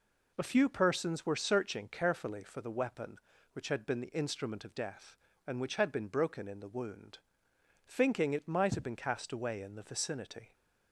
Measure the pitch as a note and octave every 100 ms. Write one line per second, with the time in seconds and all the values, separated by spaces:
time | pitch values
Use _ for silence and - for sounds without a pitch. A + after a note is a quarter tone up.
0 | _ _ _ - F3 B3 C#4 - F#3 -
1 | E3+ E3 - D3+ - G3+ - A2+ G#2 -
2 | F3 E3 A#2 G#2 F#2+ - A#2 A2+ B2 -
3 | G#2 G#2 _ _ _ - - C#3 G#2+ A#2+
4 | B2 E3 C#3+ - B2 G#2+ G2+ - G#2+ -
5 | - - _ _ - B2 C3 - G3+ B2+
6 | G#2+ C3 D#3+ - G2+ G2+ G2+ A#2+ A#2 G2+
7 | G#2 - _ _ _ _ _ _ _ -
8 | C4 - D3+ C#3+ - E3+ G3 - C3 A2+
9 | C3+ A#2+ - A#2+ A#2+ G#2+ G2 G#2 G#2 C3
10 | - C#3 G2 - A2+ _ _ _ _